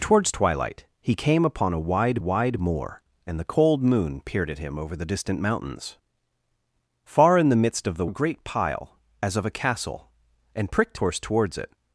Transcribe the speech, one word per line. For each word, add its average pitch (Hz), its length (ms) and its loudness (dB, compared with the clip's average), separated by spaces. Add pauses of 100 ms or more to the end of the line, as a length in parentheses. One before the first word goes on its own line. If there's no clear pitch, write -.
Towards 214 320 4
twilight 73 540 -2 (160)
he 123 120 0
came 160 320 2
upon 98 280 0
a 82 60 -2
wide 92 440 0
wide 95 440 -2
moor, 80 400 -2 (260)
and 82 140 -6
the - 120 -8
cold 156 300 4
moon 92 380 0
peered 85 300 -4
at 71 80 -8
him 73 200 -8
over 78 160 -8
the 80 120 -6
distant 95 340 -4
mountains. - 560 -6 (1080)
Far 175 340 6
in 156 100 6
the 113 140 4
midst 113 240 -2
of 85 100 -4
the 87 100 -2
a 85 140 -6
great 151 260 -4
pile, - 540 -4 (240)
as 98 120 -2
of 107 120 0
a 104 100 -6
castle, - 540 -6 (440)
and 107 160 -4
pricked - 280 0
horse 90 220 -2
towards 107 400 -2
it. - 140 -10 (220)